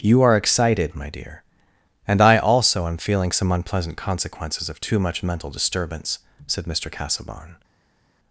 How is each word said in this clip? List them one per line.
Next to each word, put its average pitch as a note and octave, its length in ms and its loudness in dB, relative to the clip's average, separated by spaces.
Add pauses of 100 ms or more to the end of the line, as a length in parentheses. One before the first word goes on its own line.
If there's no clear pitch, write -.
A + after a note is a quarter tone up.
"You A#2+ 200 6
are A#2 120 6
excited, G#2 600 0
my C#2+ 160 -10
dear. - 320 -14 (640)
And G2+ 140 4
I A2+ 160 8
also A2 500 2
am E2+ 100 -4
feeling F#2 340 0
some F#2 200 0
unpleasant F2 460 -2
consequences - 680 -6
of D#2 140 -10
too - 160 -2
much F#2 240 -2
mental E2+ 300 -4
disturbance," D#2+ 680 -6 (300)
said - 180 -6
Mister D#2+ 240 -6
Casaubon. - 680 -10 (720)